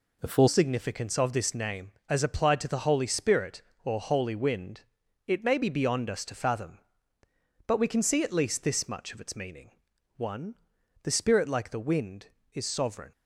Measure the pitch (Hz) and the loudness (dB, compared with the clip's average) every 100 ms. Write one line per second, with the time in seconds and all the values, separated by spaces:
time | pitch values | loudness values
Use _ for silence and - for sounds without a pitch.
0 | _ _ - - 131 - 143 123 - - | _ _ -2 6 6 6 2 0 -4 -6
1 | 113 - 127 123 - 120 107 98 95 _ | -4 0 0 0 -2 -4 -6 -6 -12 _
2 | - 139 143 - 151 147 143 135 151 143 | -4 0 0 2 4 4 0 -2 2 2
3 | 127 - - 180 92 - _ _ - 110 | 2 0 4 2 2 -12 _ _ -4 -4
4 | - 143 120 110 139 107 92 107 _ _ | 0 0 0 0 -2 -2 -8 -16 _ _
5 | _ _ - 185 233 269 233 143 127 123 | _ _ -4 0 2 2 2 0 0 0
6 | 110 98 - - 131 113 85 92 _ _ | -2 -6 -10 -4 -2 -2 -6 -16 _ _
7 | _ _ _ _ _ _ - 220 226 226 | _ _ _ _ _ _ -2 2 2 2
8 | 220 285 320 175 135 - 151 - - 104 | 2 0 2 0 0 0 -2 -2 -4 -8
9 | - 107 - 110 92 76 - _ _ _ | -10 -14 -12 -10 -10 -12 -20 _ _ _
10 | _ - 113 104 185 - _ _ _ _ | _ -8 -6 -6 -10 -14 _ _ _ _
11 | - - - 220 143 131 110 117 120 165 | -4 0 4 4 4 -2 -4 -6 0 -2
12 | 101 98 - _ _ - - - 127 - | -2 -12 -20 _ _ -8 -6 -2 -2 -4
13 | 69 _ | -18 _